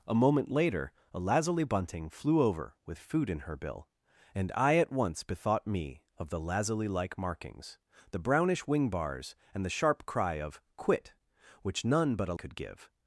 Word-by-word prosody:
A 115 - 0
moment 135 +3 +5
later 155 +4 +1 0.2
a - - -6
lazuli 160 - +3
bunting 90 - -3
flew 150 - +3
over 95 - 0
with - - -10
food 155 -3 -1
in 85 - -3
her - - -9
bill, - - -9 0.5
and 95 -2 -2
I 140 +5 +6
at 170 - +4
once 125 -12 -1
bethought - - -1
me 85 -11 -5
of 85 - -8
the 85 - -4
lazuli 105 +6 -1
like 90 -2 -3
markings, 90 -3 -8 0.3
the - - -5
brownish 160 - +3
wing 145 -2 +2
bars 75 - -5 0.2
and 95 - -4
the 90 -1 -2
sharp 155 -2 +2
cry 85 -3 0
of 75 -1 -7 0.2
"quit," - - 0 0.5
which 95 +3 -3
none 145 +1 +4
but 100 -3 -2
a 90 - -2
could 85 - -10
give. - - -11
105 Hz, 185 wpm, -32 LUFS, 90-145 Hz, 0.5 s, I